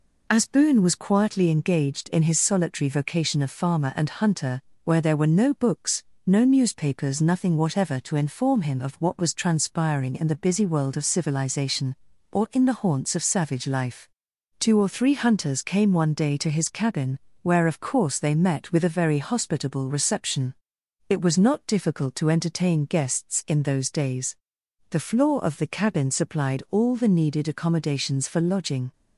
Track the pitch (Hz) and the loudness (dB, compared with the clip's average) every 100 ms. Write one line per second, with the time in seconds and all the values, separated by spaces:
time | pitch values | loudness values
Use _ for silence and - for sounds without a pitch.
0 | _ _ _ 220 - 277 302 254 180 - | _ _ _ 0 2 4 4 6 4 0
1 | - 202 214 - 175 156 156 170 143 - | 0 2 2 2 2 2 2 0 0 -4
2 | - 170 160 160 - 196 165 - 143 143 | -2 0 2 2 0 0 0 -2 -2 -2
3 | 139 170 151 151 139 - 175 165 139 147 | -2 -2 -2 -2 -2 -2 -2 0 -2 -2
4 | 151 - 214 185 131 127 - - - 165 | -4 0 0 0 -4 -6 -10 -10 0 2
5 | 156 151 156 170 262 - 240 - - - | 2 2 2 4 2 2 -2 -2 -4 -6
6 | _ - - 196 254 269 240 - 147 131 | _ -6 2 4 4 4 2 -2 -4 -2
7 | 143 139 160 180 185 156 160 202 185 131 | -4 0 0 2 0 0 0 0 -2 -4
8 | - 147 143 - 262 262 147 131 135 - | -2 -2 -2 -2 0 0 0 -4 -6 -4
9 | 165 180 170 - 175 156 - - 160 147 | -4 -2 -4 -2 0 0 -2 -2 0 0
10 | 131 131 156 156 185 180 202 156 135 139 | -4 -2 -2 0 0 0 0 0 -2 -2
11 | 143 185 156 139 131 - 135 - 135 - | -2 -2 -2 -2 -2 -2 -4 -2 -4 -6
12 | - _ _ 196 220 262 254 247 190 135 | -16 _ _ -4 -2 2 2 2 0 0
13 | - 170 - 202 156 127 139 135 127 - | -2 -4 -2 -2 -2 -4 -2 -4 -4 -8
14 | - _ _ _ _ _ - 214 196 - | -20 _ _ _ _ _ 2 4 2 2
15 | 254 277 240 208 151 135 - 190 208 175 | 0 2 2 0 0 -4 -2 2 2 4
16 | 156 151 151 143 165 151 156 - 220 156 | 2 0 0 0 -2 -2 -4 -2 -2 -2
17 | 131 139 - - 175 175 165 - - 269 | -4 -6 -12 -8 0 2 2 -2 -2 0
18 | 160 - 151 151 185 143 - 170 175 165 | 0 0 0 2 2 0 0 0 2 0
19 | 165 147 143 240 - 151 139 135 135 143 | 0 0 -2 -4 -2 -4 -4 -4 -4 -2
20 | - 160 - 143 131 - _ _ _ _ | -2 -2 -2 -2 -4 -6 _ _ _ _
21 | _ 190 175 165 214 294 - 202 165 - | _ 0 2 4 4 2 -2 -2 -2 -2
22 | 135 - 156 165 165 - 180 160 143 175 | -6 0 2 2 0 -2 0 0 0 -2
23 | 131 - - - - 151 143 135 135 165 | -2 -4 -4 -8 0 0 0 -2 -2 -2
24 | 135 127 127 - _ _ _ _ _ 156 | -2 -4 -8 -12 _ _ _ _ _ -6
25 | - 226 294 277 165 143 156 - 214 165 | -2 0 2 2 -2 -4 -6 -2 -2 0
26 | 135 - 165 156 135 131 - 202 240 247 | -2 -2 -4 -2 -2 -4 -2 0 0 2
27 | 233 175 151 151 151 - 170 165 151 139 | 2 4 2 0 -4 -4 -2 0 -2 -4
28 | - 135 - 175 170 190 - 135 127 _ | -2 -4 -2 -2 0 -2 -4 -6 -6 _
29 | _ | _